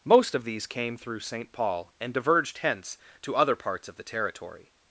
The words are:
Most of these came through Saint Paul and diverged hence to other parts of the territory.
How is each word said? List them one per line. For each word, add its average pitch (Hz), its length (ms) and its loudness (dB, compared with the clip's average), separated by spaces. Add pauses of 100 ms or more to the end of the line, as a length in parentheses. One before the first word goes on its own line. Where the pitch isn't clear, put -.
Most 233 300 8
of 127 100 0
these 113 220 -6
came 120 320 -6
through 117 220 -8
Saint 117 320 -10
Paul 95 480 -2
and 123 140 -6
diverged 143 460 2
hence 113 380 -2 (240)
to 139 140 -4
other 139 200 4
parts - 320 -6
of 90 100 -16
the - 60 -14
territory. 95 720 -6 (160)